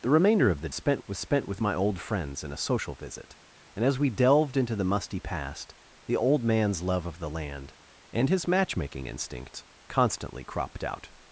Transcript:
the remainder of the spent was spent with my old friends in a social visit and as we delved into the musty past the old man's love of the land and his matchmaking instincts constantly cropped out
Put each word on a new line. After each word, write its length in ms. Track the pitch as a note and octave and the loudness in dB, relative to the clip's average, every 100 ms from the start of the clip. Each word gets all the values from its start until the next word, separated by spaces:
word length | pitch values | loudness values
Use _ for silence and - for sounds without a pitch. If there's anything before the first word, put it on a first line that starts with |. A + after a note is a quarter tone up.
the 80 | A#2+ | 4
remainder 400 | D#3 G3 A3 A#2 | 6 6 6 6
of 120 | D2+ | 4
the 80 | D#2 | -2
spent 280 | - - C#3 | -2 0 0
was 140 | - G2 | -2 -8
spent 280 | - C#3+ - | 0 0 0
with 160 | F#2+ | -2
my 140 | G#2+ | 0
old 240 | E2 G2+ F2+ | 2 0 0
friends 440 | - G#2 D2 C#2 | -2 -2 -2 -6
in 100 | D2+ | -8
a 60 | C#2+ | -6
social 340 | - B2 - | -2 -2 -2
visit 440 | C2+ C#2 - - - - - - | -8 -12 -12 -16 -20 -20 -20 -14
and 80 | - | 0
as 160 | B2 C3 | 0 2
we 120 | C#3+ | 0
delved 440 | G#2+ B2+ D3 D3 | 4 6 6 4
into 200 | C3 A#2+ | 0 0
the 100 | G#2+ | 0
musty 340 | F#2+ G2+ - F#2 | 2 0 -2 -6
past 540 | - D#2+ C#2 D2+ - - - - | -4 -6 -6 -10 -16 -20 -20 -16
the 120 | - A#2+ | -4 0
old 260 | B2+ D3 | 2 2
man's 400 | A#2 A2+ G#2 F#2 | 4 4 2 0
love 240 | F2+ F#2 E2+ | 0 0 -2
of 120 | D#2+ | -6
the 120 | D#2 | -6
land 420 | D#2+ D2 C#2+ C2 - - - - | -4 -6 -8 -12 -18 -20 -20 -8
and 180 | A2 C#3 | -2 2
his 180 | F#3 F3 | 2 2
matchmaking 600 | F3+ F#3+ - C#2+ C2+ B1 | 0 0 -2 -4 -6 -8
instincts 580 | A#1 - B1 B1+ - - - - | -8 -8 -10 -12 -16 -20 -20 -4
constantly 560 | - A#2+ - - C2 | 2 2 0 -8 -10
cropped 380 | - - C2+ - | -8 -6 -6 -6
out 280 | B1 G1+ - - - | -8 -8 -14 -20 -20